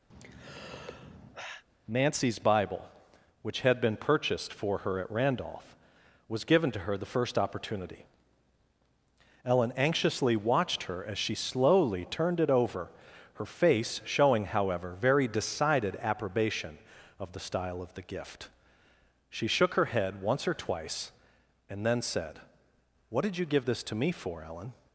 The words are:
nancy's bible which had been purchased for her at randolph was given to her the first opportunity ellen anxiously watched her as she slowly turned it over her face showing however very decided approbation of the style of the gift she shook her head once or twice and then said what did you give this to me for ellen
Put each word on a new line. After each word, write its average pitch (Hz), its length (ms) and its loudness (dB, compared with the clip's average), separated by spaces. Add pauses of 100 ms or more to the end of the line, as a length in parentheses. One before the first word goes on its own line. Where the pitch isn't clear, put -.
(1900)
nancy's 127 520 2
bible 101 480 2 (540)
which - 180 -6
had 123 200 4
been 110 160 2
purchased - 560 0
for 101 260 -2
her 95 200 -2
at 90 120 -6
randolph 107 640 -2 (520)
was 110 160 -4
given 160 280 6
to 104 80 -6
her 98 180 -2
the 98 80 -6
first - 320 0
opportunity 98 680 -4 (1400)
ellen 123 320 4
anxiously 139 600 2
watched 123 480 0
her 92 200 -8
as 104 140 -6
she - 180 -4
slowly 127 680 2
turned 170 360 -2
it 147 100 2
over 113 400 2 (440)
her 107 120 -8
face 127 580 2
showing 123 420 4
however 90 540 -2
very 131 280 4
decided 113 760 0
approbation 107 760 -2 (420)
of 90 120 -8
the 90 80 -10
style 90 400 -4
of 87 140 -12
the 95 80 -12
gift - 460 -12 (840)
she - 160 -4
shook - 280 2
her 180 100 2
head 101 360 -2
once 113 280 0
or 170 60 0
twice - 580 -6 (580)
and 101 160 -6
then 120 160 2
said 82 380 -6 (720)
what 120 120 0
did 196 160 -4
you 180 80 -2
give 139 200 2
this 120 180 0
to - 100 -6
me 123 160 0
for 85 320 -8
ellen 85 320 -12 (220)